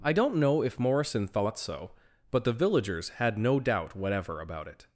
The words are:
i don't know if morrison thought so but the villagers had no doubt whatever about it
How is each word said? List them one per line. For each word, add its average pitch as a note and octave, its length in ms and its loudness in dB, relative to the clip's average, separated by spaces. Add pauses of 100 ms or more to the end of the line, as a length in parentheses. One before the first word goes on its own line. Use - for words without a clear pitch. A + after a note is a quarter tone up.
i D3+ 100 2
don't G#3+ 260 2
know C#3+ 240 4
if B2 160 -2
morrison B2+ 480 0
thought G#2 320 -2
so D2+ 320 -10 (400)
but B2 120 0
the A#2+ 100 2
villagers A2+ 560 0
had A#2 280 -2
no B2 220 2
doubt A2+ 360 -2
whatever F#2+ 460 -2
about D#2+ 260 -10
it - 280 -20